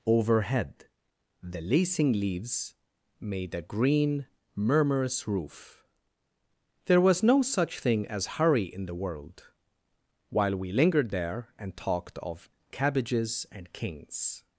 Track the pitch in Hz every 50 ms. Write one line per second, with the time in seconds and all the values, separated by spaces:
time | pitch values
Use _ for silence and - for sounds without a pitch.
0 | _ 117 113 117 113 110 113 110 101 95 131 123 90 71 - _ - _ _ _
1 | _ _ _ _ _ _ _ _ - 90 87 85 80 90 120 170 185 180 - -
2 | 151 139 113 101 101 98 90 90 110 127 - - - - _ _ _ _ _ _
3 | _ _ _ _ - 104 98 95 92 87 92 87 85 - 98 104 123 139 151 147
4 | 147 147 147 143 139 _ _ _ _ _ _ 101 104 113 139 156 151 143 139 135
5 | 131 123 - - - 110 101 95 76 - - - - - - _ _ _ _ _
6 | _ _ _ _ _ _ _ _ _ _ _ _ _ _ _ _ _ - 180 180
7 | 180 190 180 185 214 220 262 285 254 - - 196 170 165 - - - 127 117 107
8 | 104 - 110 101 95 - - - 156 165 147 120 95 - - 95 95 87 87 87
9 | 95 92 82 73 73 80 - - - - _ _ _ _ _ _ _ _ _ _
10 | _ _ _ _ _ _ 117 113 101 101 98 92 95 92 95 117 151 180 165 151
11 | 127 107 98 92 85 85 92 117 117 _ _ - 107 95 - - - 98 90 87
12 | - - _ - - 87 82 90 - _ _ _ _ _ - - 135 143 139 139
13 | 123 - 127 117 113 110 - - - _ - 101 92 - - - 120 98 80 73
14 | - _ - - - - - - _ _ _